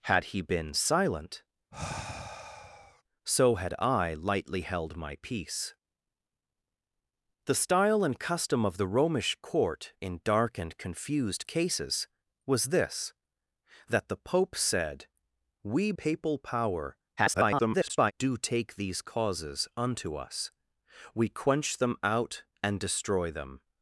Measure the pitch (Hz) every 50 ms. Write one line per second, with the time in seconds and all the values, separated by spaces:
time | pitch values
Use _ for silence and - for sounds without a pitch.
0 | - - 98 90 - - - 98 85 - 95 85 80 78 73 - - - 151 175
1 | 196 165 95 76 78 - - - _ _ _ _ _ _ - - - - - -
2 | - - - - - - - - - - - - - - - - - - _ _
3 | _ _ _ _ _ - - - 135 123 117 90 87 90 - - - 123 135 107
4 | 87 82 80 78 82 101 101 98 - - 85 92 82 - 95 87 80 80 78 82
5 | 80 73 71 - - - 127 107 82 - - - - - - _ _ _ _ _
6 | _ _ _ _ _ _ _ _ _ _ _ _ _ _ _ _ _ _ _ _
7 | _ _ _ _ _ _ _ _ _ - 131 - - - 180 185 196 214 220 214
8 | 196 147 120 - - - 175 170 - - 147 120 110 101 87 95 101 92 101 123
9 | 151 165 160 120 - - - _ - - - 160 117 85 73 _ - - _ _
10 | - 95 90 82 _ 110 107 110 117 117 - - 85 82 - - - 92 85 -
11 | - - 147 147 127 101 87 - - - - 165 170 180 - - 71 65 - -
12 | - _ _ _ _ _ _ _ _ 131 135 120 - 131 170 170 95 - - -
13 | - - _ _ _ _ _ _ _ _ _ _ _ _ - - - - - 104
14 | - - 101 - _ - - 185 190 185 - - - - - 92 82 76 71 71
15 | - _ _ _ _ _ _ _ _ _ _ _ - 101 110 165 202 214 190 -
16 | - 156 160 165 - 160 151 135 - - - 117 117 107 90 82 73 67 - _
17 | _ _ _ - 107 98 - - 113 107 104 - 117 110 110 190 170 - - -
18 | 123 104 - _ 131 135 127 110 - - 123 120 113 - - - 101 95 90 -
19 | - - - 117 113 104 92 80 82 73 69 - - - _ 120 120 127 120 -
20 | - 87 76 71 64 - - - - - _ _ _ _ _ _ _ _ - -
21 | - - _ 110 117 101 _ - - 139 135 147 147 - - - 127 123 117 -
22 | - 101 110 120 120 - - - - _ _ _ - 104 101 92 - 87 - -
23 | - - 101 92 87 85 78 76 69 67 67 65 _ _ _ _